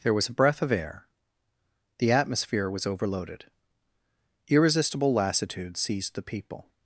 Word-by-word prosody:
There 110 -2 +2
was 105 0 +2
a 120 - -12
breath 145 +5 +3
of 145 - -2
air; 80 -10 -3 0.9
the 120 -1 +3
atmosphere 120 -6 +1
was 95 0 -4
overloaded; 95 -3 -6 1.0
irresistible 150 -2 +4
lassitude 95 -4 -1
seized 95 0 -3
the - - -7
people. - - -12
110 Hz, 130 wpm, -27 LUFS, 95-140 Hz, 1.0 s, irresistible